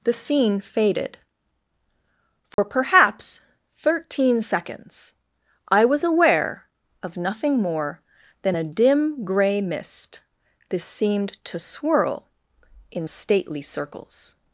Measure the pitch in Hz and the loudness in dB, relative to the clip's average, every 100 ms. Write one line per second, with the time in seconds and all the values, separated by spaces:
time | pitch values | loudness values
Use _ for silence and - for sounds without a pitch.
0 | - 233 - 294 226 202 - - 214 - | -2 -2 0 2 2 0 -4 0 0 0
1 | - - _ _ _ _ _ _ _ _ | -6 -12 _ _ _ _ _ _ _ _
2 | _ _ _ _ _ - 202 262 262 370 | _ _ _ _ _ -4 0 0 2 4
3 | 214 - - - _ _ _ _ 302 330 | 4 0 -6 -6 _ _ _ _ -2 -2
4 | - - 262 233 220 175 - - - - | -6 0 2 0 0 -4 -6 -16 -10 -10
5 | - _ _ _ _ _ - 196 233 294 | -10 _ _ _ _ _ 0 4 4 4
6 | 339 330 330 165 - - _ _ _ _ | 2 4 4 4 0 -8 _ _ _ _
7 | 175 180 175 220 294 269 185 160 151 160 | -10 -4 -6 -2 0 0 0 -2 -4 -8
8 | _ _ _ _ 190 170 160 165 247 285 | _ _ _ _ -2 -2 -4 4 4 4
9 | 302 294 185 190 196 202 190 156 - - | 0 -4 -2 2 2 0 -2 -6 -8 -10
10 | - - _ _ _ _ _ 180 - - | -12 -16 _ _ _ _ _ -6 -4 -2
11 | 208 208 202 - - 175 - - 294 294 | 0 0 -4 -8 -10 -6 -4 -4 0 2
12 | 156 - _ _ _ _ _ - - 175 | 2 -4 _ _ _ _ _ -20 -12 -8
13 | 160 - - 202 - 147 143 - 147 - | -6 -6 0 0 0 -8 -6 -8 -8 -12
14 | - - - - _ | -12 -10 -10 -12 _